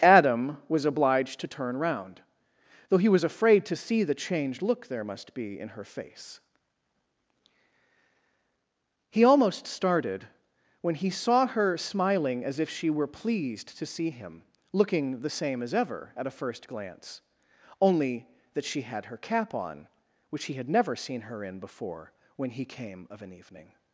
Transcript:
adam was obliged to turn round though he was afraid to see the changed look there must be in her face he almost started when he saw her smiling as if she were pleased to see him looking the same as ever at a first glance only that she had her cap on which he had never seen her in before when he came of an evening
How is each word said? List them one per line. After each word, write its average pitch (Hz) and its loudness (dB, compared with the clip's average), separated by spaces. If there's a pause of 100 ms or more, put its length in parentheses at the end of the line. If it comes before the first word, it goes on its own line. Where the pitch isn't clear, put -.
adam 147 8 (100)
was 156 2
obliged 135 2
to - -8
turn 127 -6
round 117 -4 (680)
though 190 4
he 196 4
was 185 6
afraid 208 4
to 175 -4
see 226 0
the 147 0
changed 139 -4
look 240 -2
there 117 -6
must 101 -10
be 104 -8
in 104 -10
her 104 -14
face - -14 (2750)
he 226 4
almost 247 6
started 135 0 (540)
when 170 0
he 185 -2
saw 247 2
her 208 0
smiling 170 0
as 135 -4
if 156 -2
she - -2
were 151 0
pleased 147 -6
to - -8
see 165 -6
him 92 -14 (280)
looking 160 2
the 147 -4
same 135 -4
as 120 -6
ever 139 -4
at 131 -6
a 131 -6
first - -8
glance 101 -12 (600)
only 147 2 (260)
that 143 -2
she - -6
had 110 -8
her 120 -12
cap 220 -4
on 80 -8 (420)
which - -8
he 147 -8
had 131 -8
never 180 2
seen 123 -10
her 107 -10
in 95 -10
before 87 -10 (240)
when 131 -6
he 123 -8
came 95 -14
of 104 -16
an 95 -14
evening 87 -20 (200)